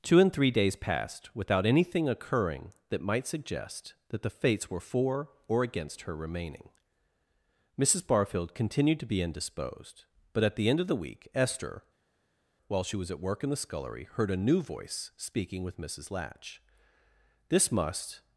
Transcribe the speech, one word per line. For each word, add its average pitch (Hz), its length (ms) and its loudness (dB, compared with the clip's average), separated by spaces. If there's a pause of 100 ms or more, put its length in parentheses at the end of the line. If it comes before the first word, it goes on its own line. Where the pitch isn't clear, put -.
Two 170 140 6
and 190 160 8
three 139 160 4
days 101 260 4
passed - 600 -4
without 95 280 2
anything 156 460 4
occurring 101 640 -2 (180)
that 90 140 -4
might 107 240 -2
suggest - 680 -8 (160)
that 110 140 -6
the 113 80 -2
Fates - 380 2
were 90 100 -4
for 131 500 -2 (180)
or 117 140 2
against 95 400 -4
her 85 140 -8
remaining. 80 540 -6 (1080)
Missus 139 240 2
Barfield 101 540 2
continued 143 440 2
to 139 60 -8
be 107 160 0
indisposed, 76 840 -8 (280)
but 110 100 4
at 104 120 2
the 107 140 2
end 147 100 4
of 180 80 -2
the 180 80 0
week 76 400 -10
Esther, - 480 -2 (840)
while 95 160 0
she 104 140 -4
was 90 120 -4
at 80 100 -6
work 95 220 -2
in 139 60 0
the 143 80 0
scullery, 64 560 -8
heard 107 180 0
a 95 60 0
new 123 240 4
voice - 560 -10
speaking 92 480 -6
with 90 140 -6
Missus 73 320 -10
Latch. - 500 -10 (880)
This - 240 2
must 87 480 -2 (160)